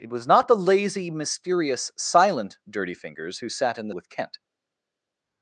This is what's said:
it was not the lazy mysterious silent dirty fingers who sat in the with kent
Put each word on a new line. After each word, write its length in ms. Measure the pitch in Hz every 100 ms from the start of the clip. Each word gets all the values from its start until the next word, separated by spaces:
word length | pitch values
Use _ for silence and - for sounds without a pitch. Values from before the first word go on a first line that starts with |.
it 80 | 113
was 160 | 120
not 240 | 120 208 254
the 80 | 226
lazy 560 | 180 196 202 196 175
mysterious 800 | 156 147 - - 180 147 123 - -
silent 600 | - 175 202 151 98 - -
dirty 260 | 107 92
fingers 460 | 85 85 78 80 -
who 100 | 117
sat 280 | - 127 117
in 120 | 107
the 60 |
with 160 | 90 _
kent 300 | - 82 - _ _ _ _ _ _ _ _ _ _